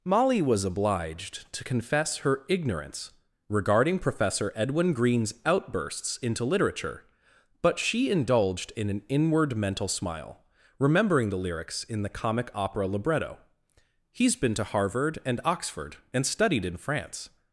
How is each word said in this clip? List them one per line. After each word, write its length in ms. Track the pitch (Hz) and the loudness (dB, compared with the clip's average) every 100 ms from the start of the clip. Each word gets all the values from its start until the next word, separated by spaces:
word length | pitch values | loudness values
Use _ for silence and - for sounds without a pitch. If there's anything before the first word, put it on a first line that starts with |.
Molly 380 | 180 202 262 240 | 2 4 4 4
was 240 | 143 107 | 4 4
obliged 800 | 95 90 104 95 82 82 95 - - | 2 0 0 0 -2 -8 -12 -14 -12
to 100 | - | -12
confess 580 | - 123 - 147 156 - | -2 -2 0 -2 -2 -2
her 260 | 139 135 - | 0 0 0
ignorance 640 | 185 147 82 71 - - _ _ _ _ | -2 0 -4 -6 -12 -14 _ _ _ _
regarding 500 | 104 98 104 143 185 | 0 4 4 4 2
Professor 540 | 139 - 101 - 104 | -2 0 0 0 -4
Edwin 380 | 110 117 147 180 | -2 -2 2 0
Green's 420 | 123 123 120 107 - | 4 4 4 0 -2
outbursts 760 | 156 185 - 98 71 - - - | 0 0 0 -6 -6 -8 -8 -4
into 260 | 120 113 | -2 -2
literature, 580 | 120 190 120 - 73 - _ _ _ _ _ _ | 0 2 0 0 -8 -8 _ _ _ _ _ _
but 200 | 170 - | 0 2
she 280 | - 226 262 | -2 0 2
indulged 640 | 190 117 123 95 92 - - | 2 4 4 4 0 -6 -4
in 120 | 104 | -2
an 140 | 101 - | -2 0
inward 480 | 139 160 156 151 110 | 2 4 4 2 0
mental 320 | 101 95 98 | -2 -2 -4
smile, 500 | - 92 80 57 - _ _ _ _ | -2 -4 -6 -12 -18 _ _ _ _
remembering 520 | 139 170 220 156 107 | 2 4 4 2 2
the 120 | 95 | -2
lyrics 400 | 92 80 82 - | -2 -4 -8 -10
in 200 | - 110 | -6 -6
the 60 | 101 | -4
comic 400 | - 117 113 - | -4 -2 -2 -4
opera 320 | 104 98 110 95 | -4 -4 -2 -2
libretto. 520 | 101 123 151 78 - _ _ _ _ _ _ _ | 0 0 0 -2 -10 _ _ _ _ _ _ _
"He's 240 | - 247 - | 0 0 2
been 180 | 127 | 0
to 80 | 104 | 0
Harvard 560 | 104 107 98 120 151 156 | -2 0 0 0 -2 -2
and 160 | 131 123 | -4 -2
Oxford, 540 | 160 175 - - 71 - _ | -2 -2 -6 -10 -12 -14 _
and 120 | 127 | -2
studied 400 | 135 - 220 135 | -2 0 2 2
in 120 | 92 85 | -2 -6
France. 540 | - 143 78 - - _ _ | -6 -6 -6 -12 -14 _ _